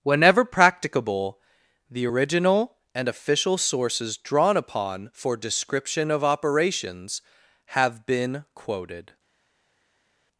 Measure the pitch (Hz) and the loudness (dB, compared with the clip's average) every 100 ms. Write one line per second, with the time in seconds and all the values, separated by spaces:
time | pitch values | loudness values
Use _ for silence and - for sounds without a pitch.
0 | 139 147 170 190 247 - 180 - 156 139 | 0 6 6 6 0 4 4 4 -2 -2
1 | 110 98 98 - _ _ _ _ _ 123 | -2 -4 -4 -8 _ _ _ _ _ -4
2 | 120 123 139 175 180 196 247 _ _ 123 | -2 0 0 2 2 2 0 _ _ -4
3 | 123 - - 147 190 185 - 135 123 - | -4 -4 -2 0 0 0 -2 -2 -2 -2
4 | 113 107 - 147 180 196 131 110 98 95 | -6 -8 -2 2 4 2 -2 -6 -6 -8
5 | 104 - 139 117 110 - - 135 - 165 | -14 -6 -4 -4 -4 -6 -4 -6 -4 -4
6 | 156 151 143 147 151 147 180 - 98 90 | -2 0 0 0 0 0 0 -2 -8 -12
7 | 90 - _ _ _ _ _ 135 127 117 | -12 -12 _ _ _ _ _ 0 0 -2
8 | 110 123 127 139 147 - - 101 90 87 | -4 -2 -2 -6 -12 -16 -8 -8 -8 -14
9 | 90 _ _ _ _ _ _ _ _ _ | -16 _ _ _ _ _ _ _ _ _
10 | _ _ _ | _ _ _